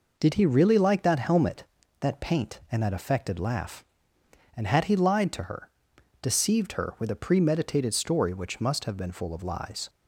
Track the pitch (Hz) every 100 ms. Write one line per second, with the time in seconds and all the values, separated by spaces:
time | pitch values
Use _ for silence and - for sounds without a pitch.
0 | _ _ 156 175 185 123 185 220 190 202
1 | 175 156 113 175 120 - - _ _ _
2 | 139 131 - 165 113 - - 113 110 95
3 | - 131 - 85 98 117 87 - _ _
4 | _ _ _ _ _ - 107 143 - 202
5 | 185 208 196 - 92 - - _ _ _
6 | _ _ 131 - - 220 190 - - -
7 | 110 104 - 185 156 156 - 143 123 -
8 | - 165 90 92 87 - 113 147 - 98
9 | 90 - 90 82 90 85 - 104 - _